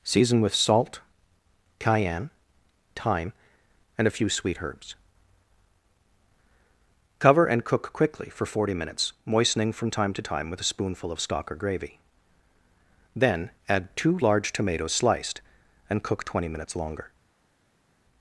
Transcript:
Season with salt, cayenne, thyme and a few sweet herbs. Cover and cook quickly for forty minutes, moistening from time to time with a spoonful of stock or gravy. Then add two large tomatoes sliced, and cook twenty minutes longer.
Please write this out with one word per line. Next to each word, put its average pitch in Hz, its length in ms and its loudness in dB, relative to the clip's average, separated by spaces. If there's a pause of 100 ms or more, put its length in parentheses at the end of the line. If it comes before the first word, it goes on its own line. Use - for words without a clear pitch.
Season 117 380 4
with 104 140 0
salt, - 440 2 (800)
cayenne, 107 500 0 (680)
thyme 90 380 -2 (640)
and 113 100 2
a 104 40 4
few 104 180 -2
sweet - 320 -2
herbs. - 340 -12 (2250)
Cover 143 260 8
and 117 180 0
cook - 300 -2
quickly - 360 -2
for - 180 -6
forty 104 260 0
minutes, 80 400 -6 (120)
moistening 113 460 2
from 113 200 -4
time 101 220 0
to - 80 -6
time 78 280 -6
with 90 100 -8
a - 40 -8
spoonful 92 480 -4
of 80 80 -8
stock - 320 -4
or 76 40 -6
gravy. 92 440 -6 (1160)
Then 107 360 2 (180)
add 95 260 0
two 170 260 2
large 104 320 2
tomatoes 80 400 -2
sliced, 98 480 0 (480)
and 107 140 -2
cook - 200 -4
twenty 87 240 -2
minutes 80 300 -8
longer. 78 340 -8 (1080)